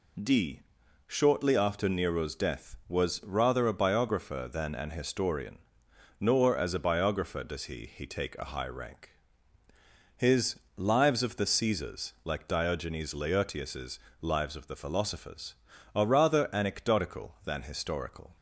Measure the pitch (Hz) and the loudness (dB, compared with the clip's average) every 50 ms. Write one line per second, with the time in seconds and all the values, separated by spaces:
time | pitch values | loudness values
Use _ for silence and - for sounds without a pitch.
0 | _ _ _ - 104 117 135 120 90 71 65 - - _ _ _ _ _ _ _ | _ _ _ -8 2 4 4 4 4 0 -4 -12 -18 _ _ _ _ _ _ _
1 | _ _ - - 147 147 143 - 139 139 135 104 101 101 104 - 107 95 92 90 | _ _ -2 4 4 4 4 4 2 2 4 4 4 2 0 0 0 0 2 2
2 | 90 87 85 82 80 78 - - 98 87 71 - - - - - - - 87 90 | 0 2 2 0 -2 -2 -2 -2 -2 -2 -2 -4 -10 -18 -18 -18 -10 -2 2 2
3 | 90 87 - - - 101 92 104 117 127 123 123 120 113 101 90 101 95 98 113 | 2 2 0 -6 -8 -2 0 2 4 4 4 2 2 0 2 2 2 2 4 2
4 | 123 110 110 90 - - 73 65 64 64 71 80 80 76 76 60 76 76 78 82 | 2 2 0 -2 -2 -6 -6 -6 -6 -6 -4 -4 -4 -4 -4 -4 -6 -6 -6 -8
5 | 73 - - - 95 90 80 71 62 50 50 - _ _ _ _ _ _ _ - | -8 -8 -4 -2 0 0 0 -2 -4 -8 -12 -18 _ _ _ _ _ _ _ -20
6 | - - _ _ 101 110 127 135 127 127 - 69 90 87 85 87 80 87 82 85 | -20 -20 _ _ 2 4 4 6 6 4 4 4 0 0 0 0 2 2 2 4
7 | 92 104 104 95 85 - - 71 65 65 76 67 - - 67 58 57 55 - - | 4 2 2 0 -4 -4 -6 -8 -6 -6 -8 -8 -8 -10 -10 -10 -12 -14 -12 -12
8 | 71 67 - - 69 65 - - - 67 76 69 65 64 62 64 60 57 64 _ | -12 -8 -6 -6 -6 -6 -6 -10 -10 -6 -6 -6 -6 -6 -8 -10 -12 -12 -14 _
9 | - - _ _ _ _ _ _ _ _ _ _ _ - _ _ _ _ - _ | -20 -20 _ _ _ _ _ _ _ _ _ _ _ -20 _ _ _ _ -20 _
10 | _ _ _ _ 120 123 131 127 113 - - - _ _ _ - 92 101 110 123 | _ _ _ _ 4 4 4 4 2 -2 -6 -10 _ _ _ -2 0 2 4 6
11 | 139 147 127 107 123 113 - - 101 - - - 117 110 107 82 71 55 50 - | 4 4 4 2 -2 -4 -2 -2 -2 0 0 0 2 0 0 -2 -4 -8 -8 -10
12 | - - - _ _ 82 78 73 - - 92 82 85 87 87 82 87 85 80 80 | -12 -12 -12 _ _ -6 -6 -6 -4 -2 0 0 2 0 0 -2 -4 -6 -4 -6
13 | 80 73 - 71 73 78 90 98 - - - 76 67 - - 65 64 62 - - | -6 -6 -6 -4 -2 2 2 2 2 0 -4 -8 -8 -6 -8 -10 -10 -10 -12 -16
14 | - - - _ - 82 78 76 76 71 71 71 69 - 67 - - 71 78 95 | -18 -20 -16 _ -2 -2 0 0 0 -2 -6 -12 -10 -10 -12 -10 -8 -4 -2 -2
15 | 104 - - 78 - - - - - - - _ _ _ - - - - _ 104 | -2 -2 -6 -10 -12 -16 -14 -14 -14 -16 -16 _ _ _ -20 -20 -20 -4 _ 0
16 | 107 107 131 143 160 160 151 151 143 - - 104 101 98 - - _ 117 110 104 | 2 4 6 6 6 6 4 2 2 2 0 0 0 0 -2 -2 _ 2 4 4
17 | 90 - - - 52 - - - - 80 73 71 67 71 71 - - - 80 71 | 2 -2 -6 -12 -12 -12 -16 -10 -6 -4 -4 -4 -6 -8 -10 -8 -4 -4 -4 -4
18 | 64 58 - 50 - - - _ | -4 -8 -12 -16 -20 -20 -20 _